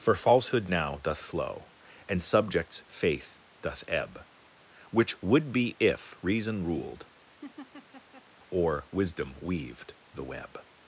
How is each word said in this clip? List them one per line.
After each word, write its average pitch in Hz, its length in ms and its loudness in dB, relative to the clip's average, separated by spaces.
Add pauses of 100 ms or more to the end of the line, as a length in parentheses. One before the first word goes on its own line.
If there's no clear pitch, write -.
For 110 140 4
falsehood 120 520 4
now 78 360 0
doth 76 160 -2
flow, - 540 -6 (360)
and 90 140 0
subject's 101 640 2
faith - 500 -2 (240)
doth - 260 -8
ebb; - 380 -6 (640)
Which - 320 2
would 135 300 4
be 120 280 0
if - 420 2
Reason 110 420 0
ruled, 80 420 -4 (1400)
or 82 400 0
Wisdom 82 480 -2
weaved 73 540 -6 (200)
the 69 120 -8
web. - 340 -12 (280)